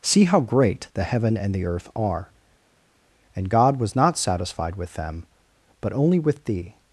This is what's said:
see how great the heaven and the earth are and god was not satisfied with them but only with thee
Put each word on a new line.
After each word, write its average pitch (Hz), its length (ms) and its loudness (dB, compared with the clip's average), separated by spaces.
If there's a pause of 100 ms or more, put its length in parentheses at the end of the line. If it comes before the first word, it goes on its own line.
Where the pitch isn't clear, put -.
see - 240 4
how 180 140 4
great 123 540 2
the - 100 -4
heaven 113 340 0
and 98 160 -2
the 92 120 -2
earth 87 300 -4
are 98 360 -4 (1040)
and 95 160 -4
god 127 280 4
was 113 180 -4
not 156 220 2
satisfied 90 580 -4
with 90 180 -10
them 80 320 -10 (540)
but 101 120 -6
only 160 280 2
with 151 240 -2
thee 90 320 -6 (160)